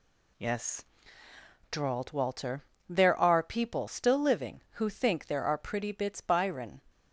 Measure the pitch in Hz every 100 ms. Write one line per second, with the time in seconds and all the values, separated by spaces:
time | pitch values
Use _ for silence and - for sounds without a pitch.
0 | _ _ _ _ 113 120 - - - _
1 | - - - - - _ _ 156 143 123
2 | 127 147 127 - 127 135 _ _ - 180
3 | 185 - 175 165 165 233 233 143 107 -
4 | 247 277 294 190 123 - _ - 214 -
5 | 247 165 - 143 - 151 - 208 208 202
6 | 202 202 - 175 196 143 113 131 _ _
7 | _